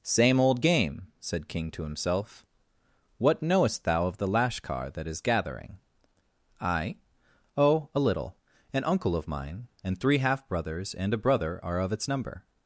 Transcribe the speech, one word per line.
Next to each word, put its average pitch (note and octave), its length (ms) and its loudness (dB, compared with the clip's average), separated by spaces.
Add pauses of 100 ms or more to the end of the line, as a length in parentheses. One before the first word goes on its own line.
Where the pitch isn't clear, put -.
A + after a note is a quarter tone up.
"Same B2+ 360 4
old C3 220 4
game!" A2+ 600 0
said - 280 -6
King E2 240 -4
to E2+ 120 -8
himself. F2 600 -4 (720)
"What D#3 240 2
knowest E3 420 2
thou E2+ 220 2
of F#2 120 -4
the G2 100 -2
lashkar F#2+ 640 -2
that D#2 160 -8
is D#2 140 -8
gathering?" F2+ 580 -2 (840)
"I? F2 340 -2 (640)
Oh, D3 360 2
a C#3+ 60 0
little. G2+ 380 0 (360)
An C3+ 120 0
uncle D#3+ 320 0
of D#2+ 120 -4
mine, D#2 420 -8 (160)
and F#2 140 -2
three C#3 200 2
half C3 300 -2
brothers, E2 460 -4
and G2 180 -2
a A#2 40 2
brother F#2+ 460 0
are F2 160 -2
of F#2 140 0
its - 160 -4
number! A#2+ 360 -6 (200)